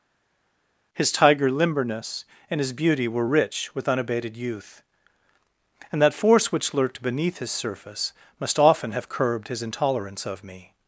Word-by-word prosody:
His - - +3
tiger 145 -2 +6
limberness 135 -7 -2 0.3
and 165 - -2
his 130 -2 -2
beauty 150 -4 +1
were 120 +1 -2
rich 150 +6 0
with 135 - -4
unabated 120 -3 -2
youth; 120 -4 -9 1.1
and 150 - -2
that 150 0 +6
force 225 0 +5
which 165 - -1
lurked 135 -3 -1
beneath 150 +8 -3
his 120 -3 -5
surface - - -4 0.3
must - - 0
often - - +5
have - - -6
curbed 120 -4 -2
his 120 -2 -5
intolerance 115 -5 -3
of 95 0 -8
me. 95 -1 -18
125 Hz, 150 wpm, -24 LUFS, 115-145 Hz, 1.1 s, tiger